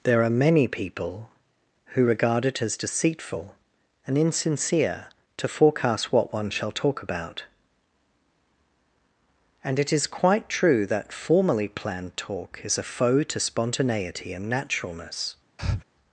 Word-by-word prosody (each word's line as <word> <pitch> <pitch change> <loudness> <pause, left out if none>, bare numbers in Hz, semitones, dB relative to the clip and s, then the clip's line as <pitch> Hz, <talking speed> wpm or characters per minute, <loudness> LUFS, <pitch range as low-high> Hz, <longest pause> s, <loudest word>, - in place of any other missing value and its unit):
There 120 -2 +5
are 115 - +2
many 140 +3 +5
people 105 +4 -7 0.6
who 130 -1 +3
regard 120 +1 +2
it 135 -2 0
as 110 -2 -1
deceitful 165 -1 -2 0.5
and 135 - -1
insincere 155 -2 +1 0.3
to - - -2
forecast 140 -8 +3
what - - +3
one 105 -2 -3
shall 105 +1 -2
talk 140 +5 -1
about 85 -3 -7 2.2
and 135 +1 0
it 145 +1 0
is 150 -3 +3
quite 200 +8 +2
true 115 - +4
that 100 0 -3
formally 160 - +3
planned 90 -3 -8
talk - - -8
is - - +1
a - - -4
foe 130 +4 +2
to - - -4
spontaneity 115 - -1
and 95 +4 -8
naturalness. 85 - -3
120 Hz, 125 wpm, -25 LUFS, 105-145 Hz, 2.2 s, There